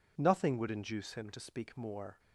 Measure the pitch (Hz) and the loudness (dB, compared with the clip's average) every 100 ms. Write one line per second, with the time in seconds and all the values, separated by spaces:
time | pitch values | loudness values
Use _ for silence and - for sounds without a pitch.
0 | _ - 151 190 165 120 110 107 101 107 | _ 4 6 6 4 2 0 -2 -2 -4
1 | - - 107 - - - 113 - 113 101 | -6 -10 -10 -12 -10 -8 -8 -8 -6 -6
2 | 98 - _ | -8 -12 _